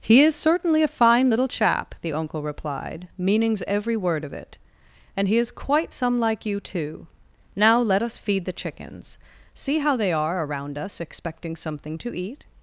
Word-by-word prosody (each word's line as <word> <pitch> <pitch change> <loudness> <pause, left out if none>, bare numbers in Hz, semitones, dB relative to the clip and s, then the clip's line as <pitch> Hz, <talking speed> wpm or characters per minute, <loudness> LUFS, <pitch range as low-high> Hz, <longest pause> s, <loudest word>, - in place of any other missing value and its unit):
"He 235 +5 +8
is 310 0 +6
certainly 320 +1 +3
a 310 - +4
fine 240 0 +5
little 255 +2 +3
chap!" 220 -2 0
the 165 -2 -3
uncle 155 0 -4
replied, 150 +3 -7
meanings 215 +3 +1
every 205 +3 -1
word 175 -7 -1
of 140 - -11
it, - - -12 0.6
"and 195 0 +1
he 220 +3 +3
is 235 0 +2
quite 295 +6 -1
some 245 -1 +1
like 225 -2 0
you 205 -2 -2
too. 160 -5 -6 0.5
Now 220 +3 +6
let 205 -4 +2
us 235 -1 -3
feed 195 -4 -1
the 185 - -4
chickens. - - -9 0.4
See 290 +3 0
how 290 -2 +2
they 205 -6 +1
are 160 +2 0
around 145 0 -6
us 180 +6 -4
expecting 165 0 -6
something 155 -1 -6
to 240 - -6
eat?" 190 +10 -8
205 Hz, 185 wpm, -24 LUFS, 165-240 Hz, 0.6 s, He